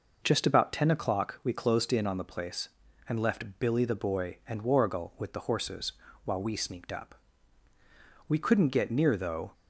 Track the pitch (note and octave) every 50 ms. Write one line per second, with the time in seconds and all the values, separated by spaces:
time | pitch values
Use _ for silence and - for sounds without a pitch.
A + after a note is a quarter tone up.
0 | _ _ _ _ _ - D3 - - C#3+ C3+ B2+ - - - - D3+ D#3+ E3 D#3
1 | - - G#2+ G2+ F#2+ - - - _ C3 A2 - - A#2+ A2+ A#2 - - B2+ A2+
2 | G#2 G2+ F#2+ F#2 F2 - - F#2 F2 F2 - - - - _ _ _ - _ _
3 | - - A#2+ A2 A2 A2+ - - A2+ G#2 F#2+ _ B2+ A#2 A#2 A#2+ B2 A2+ A2+ G2
4 | - G2+ G2 F#2+ F2+ F2 - - _ - A2+ G#2 G#2+ A#2+ C#3 C#3 A#2 G2 F#2 F2
5 | E2+ - - - A2 - - - - - A#2 G#2 - - F#2 - - - - -
6 | - - - - _ - G2 F#2 G2 A2+ G#2+ - - - F#2+ F2+ - - F#2 -
7 | - _ - _ _ _ _ _ _ _ _ _ _ _ _ _ _ _ - -
8 | - - - - - - D3+ D#3 - - A#3 G3+ F3 C3+ C3 B2 G#2 - A#2 C3
9 | E3 D3+ A2+ F2 F#2 F2 D#2+ D#2+ F2 G2 - _ _